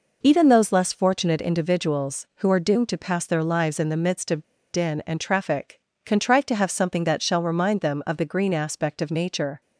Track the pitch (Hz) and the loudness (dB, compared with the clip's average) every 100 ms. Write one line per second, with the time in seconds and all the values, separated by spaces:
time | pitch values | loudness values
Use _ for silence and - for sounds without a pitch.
0 | _ _ 277 320 302 233 214 185 185 - | _ _ 4 6 8 6 6 2 0 0
1 | 190 190 175 160 175 170 160 180 165 143 | 0 2 0 0 0 -2 0 0 0 -2
2 | 139 - - _ 190 190 165 208 240 175 | -4 -8 -14 _ 0 2 2 2 0 -4
3 | - 175 - 165 160 170 160 151 156 156 | -4 -4 -2 -2 0 0 0 -2 -2 0
4 | 175 180 - 160 _ _ _ 175 170 151 | -2 -2 -4 -6 _ _ _ -4 -2 -4
5 | - 160 - 196 - 143 - - _ _ | -6 -8 -2 -2 0 -4 -6 -20 _ _
6 | - 208 - 254 - 220 190 - 180 170 | -2 -2 2 2 2 -2 -2 0 -2 0
7 | 165 156 - 175 170 170 185 214 151 143 | -2 -2 0 -2 0 0 0 0 -2 -4
8 | 151 156 160 185 196 165 151 - 151 - | -6 -4 -4 -2 0 -2 -4 -4 -4 -4
9 | 147 160 180 - 143 147 _ | -4 -2 -4 -4 -6 -6 _